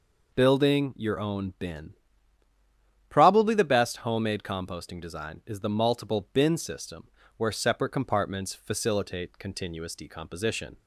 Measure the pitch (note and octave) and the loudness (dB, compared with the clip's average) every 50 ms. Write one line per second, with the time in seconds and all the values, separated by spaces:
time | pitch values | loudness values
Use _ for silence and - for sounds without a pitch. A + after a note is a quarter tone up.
0 | _ _ _ _ _ _ _ - B2+ C3 C#3 C3+ C#3+ C#3+ C#3+ C#3+ C#3+ C3+ - - | _ _ _ _ _ _ _ 4 6 6 6 6 4 4 4 2 0 -2 -6 -4
1 | A2 G#2+ G2 F2+ G#2 G#2 G2+ G2 G2 F#2+ F#2 _ F#2+ F2 E2 D2+ D#2 F2+ G2+ _ | -4 -4 -2 -2 -2 -4 -2 -2 -4 -6 -6 _ -8 -8 -8 -10 -12 -16 -18 _
2 | _ _ _ _ _ _ _ _ _ _ _ _ _ _ _ _ _ _ _ _ | _ _ _ _ _ _ _ _ _ _ _ _ _ _ _ _ _ _ _ _
3 | _ _ - D3 D3+ F3+ G3 A3 A3 G#3 A#3 G3+ G3 C#3 C3+ A#2+ A#2+ - - - | _ _ 6 8 8 10 10 6 4 4 2 2 2 4 4 4 4 2 -2 -6
4 | - A#2 A2+ A2+ A2+ G#2+ G#2+ G2+ - - G2 F#2 F#2 F2+ F#2 F2 - - F2+ F2 | -4 -2 -2 0 0 -2 -2 -4 -4 -6 -6 -6 -6 -6 -8 -10 -10 -10 -12 -12
5 | E2 E2+ E2 D#2 D2+ D2+ E2 F2+ _ - A2 F#2+ G#2 G#2+ G#2 G#2+ A2+ A#2 A#2+ - | -12 -10 -10 -10 -10 -10 -12 -14 _ -10 -10 -6 -4 -2 0 2 2 2 2 0
6 | - G2+ A2 G#2 F#2+ _ _ C3 C#3+ D#3+ E3+ D#3+ - - D#2+ - - - E2+ E2 | -2 -2 -2 -4 -4 _ _ 2 4 4 2 0 -4 -8 -10 -12 -12 -14 -16 -18
7 | - _ _ _ - _ _ - A2+ A2 G2+ - - A#2 A2+ - C3+ C3+ - C#3 | -18 _ _ _ -20 _ _ -4 -2 -2 -2 0 0 0 2 2 -2 -2 -2 -4
8 | B2+ - A2+ G2+ F#2+ - F#2+ F#2+ F#2+ - - - _ - G#2+ - - A#2 G#2 G2+ | -2 0 0 0 0 -2 -4 -6 -6 -8 -10 -12 _ -6 -6 -2 0 0 0 0
9 | F#2+ - - F2+ F2+ - _ _ - G2+ F2 - F#2+ F2 E2 D#2+ E2 E2 - - | -2 -4 -6 -8 -8 -8 _ _ -10 -10 -8 -6 -8 -8 -6 -8 -8 -10 -10 -12
10 | D#2+ - - E2 D#2+ - - E2+ G#2 A2+ - - E2 B1+ - _ _ | -14 -14 -12 -14 -12 -12 -8 -2 -2 -2 -2 -4 -8 -10 -14 _ _